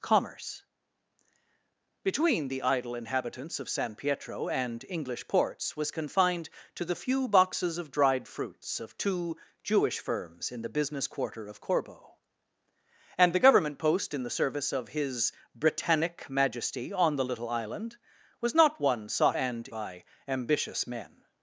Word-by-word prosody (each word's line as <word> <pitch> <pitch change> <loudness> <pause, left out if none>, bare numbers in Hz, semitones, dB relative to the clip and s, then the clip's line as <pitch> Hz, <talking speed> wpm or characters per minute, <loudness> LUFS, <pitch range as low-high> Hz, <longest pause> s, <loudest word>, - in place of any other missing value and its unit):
Commerce - - 0 1.4
between 310 - +2
the 130 0 -4
idle 125 -2 +1
inhabitants 125 +5 -4
of 135 - -7
San 115 - -1
Pietro 140 +5 -3
and 120 -1 -2
English 145 -9 -5
ports - - 0
was 150 0 -1
confined 170 +1 +1 0.2
to - - -4
the 175 +1 -2
few 260 +6 0
boxes 185 -4 +4
of 165 -5 -6
dried 135 -2 +3
fruits - - -5
of 115 - -11
two 175 -4 -1 0.2
Jewish - - +2
firms 85 +6 -4
in 120 -2 -7
the 115 - -7
business 150 -2 0
quarter 110 -2 -5
of 105 0 -13
Corbo, - - -3 1.0
and 180 -1 +7
the 185 - +4
Government 155 - +7
post 155 0 +1
in 130 - -3
the 120 - -5
service 145 +1 0
of 130 -3 -3
His 135 -6 0 0.2
Britannic 160 +2 +1
Majesty 130 -2 0
on 160 -5 +3
the 130 - +1
little 120 -2 -4
island 120 - -4 0.4
was 240 +3 0
not 310 -2 +6
one 110 -4 +1
sought - - +3
and 120 -2 -2
by 105 -5 -8 0.2
ambitious 135 +1 0
men. 120 -4 -9
140 Hz, 150 wpm, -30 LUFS, 120-170 Hz, 1.4 s, and